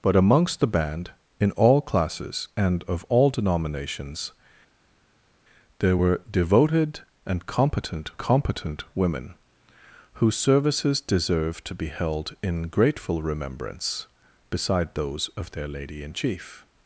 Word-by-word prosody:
But 95 - +3
amongst 105 - +6
the - - +4
band, 85 -2 -2 0.3
in 100 -1 +3
all 130 +8 +6
classes 85 - -2
and 90 -4 +1
of 90 -1 -4
all 130 +3 +6
denominations, 80 - -3 1.5
there 90 -1 +3
were 90 0 +2
devoted 145 - +3 0.2
and 90 -2 -4
competent 125 - -1
competent 120 - -1
women, 85 -9 -2 0.8
whose 110 -2 +2
services 140 +1 +3
deserve 80 - 0
to - - -8
be - - -6
held 80 -2 -4
in 85 -4 -3
grateful 95 - +1
remembrance 75 -4 -5 0.4
beside 90 -5 -1
those 75 0 -3
of - - -10
their 75 - -7
Lady 70 +1 -10
in 75 +1 -11
Chief. - - -5
90 Hz, 120 wpm, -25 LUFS, 80-115 Hz, 1.5 s, amongst